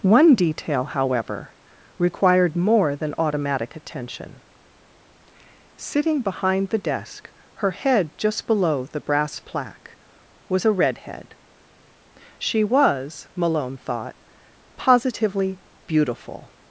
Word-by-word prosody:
One 245 Hz, -, +8 dB
detail, 155 Hz, -, 0 dB
however, 130 Hz, -5 st, -3 dB, 0.5 s
required 180 Hz, -1 st, +3 dB
more 185 Hz, -5 st, +3 dB
than 150 Hz, +1 st, -5 dB
automatic 145 Hz, -6 st, -1 dB
attention. 125 Hz, -5 st, -11 dB, 1.3 s
Sitting 295 Hz, -2 st, -1 dB
behind 190 Hz, -1 st, 0 dB
the 220 Hz, -, 0 dB
desk, -, -, -6 dB, 0.3 s
her 195 Hz, -3 st, 0 dB
head 200 Hz, -, +1 dB
just 215 Hz, +1 st, -1 dB
below 165 Hz, -, +1 dB
the 150 Hz, -, -5 dB
brass 150 Hz, 0 st, -1 dB
plaque, -, -, -9 dB, 0.5 s
was 185 Hz, +1 st, 0 dB
a 220 Hz, -, +6 dB
redhead. 195 Hz, -, -2 dB, 1.0 s
She 220 Hz, -2 st, +1 dB
was, 165 Hz, -, +1 dB
Malone 155 Hz, -7 st, -1 dB
thought, -, -, -6 dB, 0.6 s
positively 215 Hz, -7 st, +2 dB, 0.3 s
beautiful. 150 Hz, -6 st, -2 dB
180 Hz, 100 wpm, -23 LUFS, 150-215 Hz, 1.3 s, One